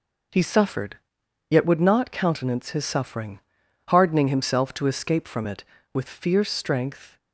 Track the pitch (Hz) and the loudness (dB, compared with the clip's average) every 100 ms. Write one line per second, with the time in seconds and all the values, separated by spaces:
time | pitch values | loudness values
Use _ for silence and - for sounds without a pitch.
0 | _ _ _ 190 170 220 202 - 101 - | _ _ _ -2 2 2 0 -4 -10 -14
1 | _ _ _ _ _ 156 170 160 180 226 | _ _ _ _ _ 2 4 2 4 2
2 | 254 - 175 156 127 123 - 151 - 143 | -2 -2 -2 0 -2 -4 -4 -8 -4 -4
3 | 127 113 107 101 _ _ _ _ - 175 | -4 -8 -10 -14 _ _ _ _ 2 4
4 | 185 156 139 135 - 127 131 - 139 131 | 4 4 2 0 0 0 -2 -2 -4 -4
5 | - 160 - 117 107 101 - _ _ 135 | -2 -4 -2 -6 -6 -8 -14 _ _ -6
6 | 127 - 175 190 208 - - 135 131 139 | -6 -6 0 0 0 -4 -2 -2 -2 -8
7 | - _ _ | -20 _ _